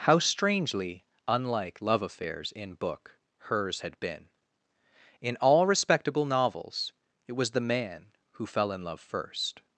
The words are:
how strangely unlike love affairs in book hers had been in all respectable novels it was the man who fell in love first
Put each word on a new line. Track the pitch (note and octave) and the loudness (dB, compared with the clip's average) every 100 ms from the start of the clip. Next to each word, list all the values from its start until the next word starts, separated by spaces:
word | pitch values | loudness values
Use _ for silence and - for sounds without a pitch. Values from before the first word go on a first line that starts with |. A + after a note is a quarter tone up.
how | - E3 | 8 6
strangely | - - G3+ G3+ D3+ G2+ F#2 F2+ _ _ - | 4 0 -2 0 -2 -4 -6 -8 _ _ -2
unlike | A#2+ B2+ A2+ F2+ - | -2 0 -2 -4 -6
love | G#2 A2 | 0 0
affairs | F#2+ - E2+ D#2+ D#2 | 0 -6 -8 -6 -10
in | G#2+ G2 | -12 -14
book | F2+ F#2 D2 - _ _ _ | -6 -6 -6 -14 _ _ _
hers | - A2 G2 F2 | -4 -2 -2 -4
had | F2 - | -8 -6
been | F2+ D#2+ E2 _ _ _ _ _ _ _ - _ | -8 -8 -16 _ _ _ _ _ _ _ -20 _
in | A#2+ A#2+ | -8 2
all | C3 D#3 F#3 | 6 6 6
respectable | G3 - D#3+ - C#3+ | 2 2 2 2 -2
novels | D3 C3 B2 E2+ - - - _ _ _ - | 0 2 2 -2 -10 -10 -10 _ _ _ -8
it | |
was | B2 A#2+ | -2 0
the | B2 | 0
man | A#2+ B2 G#2+ E2 G2 _ _ | 2 0 -2 -10 -16 _ _
who | - G#2+ | -10 -4
fell | - G#2 | 0 0
in | F#2+ | -2
love | F2 D#2+ | -6 -10
first | - F#2+ D2+ - - - _ | -6 -8 -6 -8 -8 -10 _